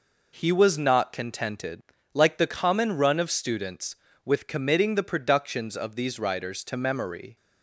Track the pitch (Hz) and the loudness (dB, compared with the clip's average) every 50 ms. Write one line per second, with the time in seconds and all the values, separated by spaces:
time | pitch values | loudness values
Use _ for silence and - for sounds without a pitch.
0 | _ _ _ _ _ _ _ - - 165 180 175 202 202 165 151 147 135 127 123 | _ _ _ _ _ _ _ -2 0 2 6 6 6 6 6 4 4 4 4 4
1 | - - - - 120 120 - - 117 110 104 - - 82 85 - _ _ _ _ | 4 0 -6 -8 -8 -8 -4 -4 -4 -4 -4 -6 -8 -10 -10 -12 _ _ _ _
2 | _ _ _ 135 151 165 - - 170 - - - - 175 185 214 233 226 190 147 | _ _ _ 4 4 4 6 2 -2 -2 0 0 0 0 2 2 0 -2 0 2
3 | 139 139 147 165 175 165 - - - 127 117 104 98 95 90 - - - - _ | 2 2 2 2 -2 -2 -4 -4 -2 -4 -4 -4 -4 -8 -8 -10 -12 -12 -12 _
4 | _ _ _ _ _ 123 139 139 - - - 147 131 139 156 170 208 214 220 202 | _ _ _ _ _ -2 -2 -2 -2 -8 -6 -4 0 0 2 2 2 0 0 -2
5 | 180 - - 156 127 131 139 143 - - - 127 113 110 101 - - 110 110 120 | -4 -4 -6 -4 2 2 2 2 2 -4 -8 -6 -6 -6 -8 -8 -8 -8 -6 -6
6 | 123 127 120 - 107 98 92 92 - 92 98 - - - - 123 127 131 135 127 | -6 -6 -4 -4 -4 -2 -2 -4 -6 -8 -8 -10 -10 -8 -6 -4 -4 -4 -2 -4
7 | 107 92 87 87 - 110 117 _ _ _ _ _ | -4 -6 -8 -10 -12 -18 -20 _ _ _ _ _